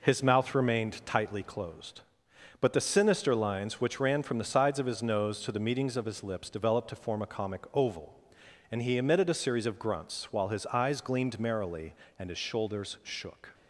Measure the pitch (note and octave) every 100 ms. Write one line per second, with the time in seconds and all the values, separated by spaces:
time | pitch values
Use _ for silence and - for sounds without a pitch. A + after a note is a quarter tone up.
0 | - B2+ C3 C3 B2+ C3+ B2+ A2+ A2 -
1 | - A#2 G#2+ G2+ - - F2 D#2+ - -
2 | _ _ _ - - - C3 C#3 - G3
3 | G#3 F3+ - A#2 G#2 G2 G#2 - A#2+ -
4 | C3+ C#3+ C#3+ A#2+ G#2+ C3+ C#3 C#3 B2+ A2+
5 | A#2 G#2+ G#2 G#2 - G#2 A2 B2 C3+ B2
6 | A2 G2 G2+ F#2 - G#2+ A2 A#2 A#2+ A#2
7 | - G#2+ G#2 - G2 F#2+ - - B2+ F2
8 | D2+ - _ - - - _ A#2 A#2+ B2
9 | C3 F3 F3 D#3+ - A#2+ A2 G2 A2 F2+
10 | F2+ - - G#2+ F#2+ G#2 - B2 C3 C#3+
11 | - B2+ B2+ G#2+ A#2 A2 F#2+ E2 D#2+ -
12 | - - F#2 E2+ - A2+ G#2+ G#2 G2 -
13 | - - F2+ - - -